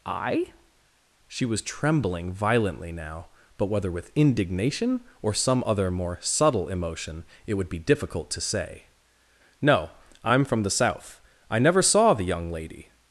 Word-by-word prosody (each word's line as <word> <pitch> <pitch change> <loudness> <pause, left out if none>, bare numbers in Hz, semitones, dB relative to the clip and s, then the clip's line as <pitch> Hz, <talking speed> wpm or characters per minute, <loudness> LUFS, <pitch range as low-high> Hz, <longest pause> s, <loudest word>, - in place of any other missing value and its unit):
"I?" 360 +2 -3 0.7
She - - -4
was 110 -5 -2
trembling 90 - -2
violently 105 -4 0
now, 80 0 -12 0.3
but 105 - -1
whether 100 -2 -2
with 85 0 -9
indignation 140 - +1 0.2
or 105 - -1
some 125 +4 +2
other 100 -4 0
more 90 -1 -5
subtle 155 0 +2
emotion, 85 -2 -7 0.2
it 105 - -3
would 95 -2 -4
be 90 - -8
difficult 80 - -1
to - - -4
say. - - -4 0.8
"No, - - +4 0.3
I'm 125 +5 +4
from 120 -5 -1
the 100 - -2
South. 95 - -1 0.3
I 110 - 0
never 170 +9 +6
saw 205 +4 +7
the 160 - -4
young 85 -2 -4
lady. 80 -1 -12
100 Hz, 150 wpm, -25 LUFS, 90-130 Hz, 0.8 s, saw